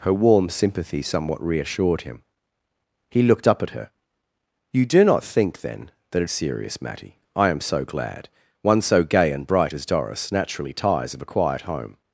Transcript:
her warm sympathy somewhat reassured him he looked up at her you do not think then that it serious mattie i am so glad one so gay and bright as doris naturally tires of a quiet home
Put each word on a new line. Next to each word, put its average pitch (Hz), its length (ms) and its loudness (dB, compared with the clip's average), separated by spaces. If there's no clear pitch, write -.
her 95 120 2
warm 101 360 4
sympathy 90 520 -2
somewhat 78 400 -4
reassured 82 600 -2
him 60 220 -14
he 123 120 2
looked 117 260 6
up 107 140 4
at 78 100 -4
her 57 180 -12
you 127 140 2
do 165 180 6
not 180 200 4
think - 380 0
then 55 300 -10
that 90 100 0
it 85 80 -2
serious 57 540 -6
mattie 52 360 -12
i 98 140 4
am 73 100 -2
so 69 240 -4
glad 60 440 -8
one 107 200 4
so 90 220 2
gay 82 280 2
and 69 140 -6
bright 87 280 0
as 71 140 -10
doris 67 460 -4
naturally 80 400 -4
tires 71 420 -2
of 67 80 -14
a 71 40 -12
quiet 73 360 -2
home 58 340 -8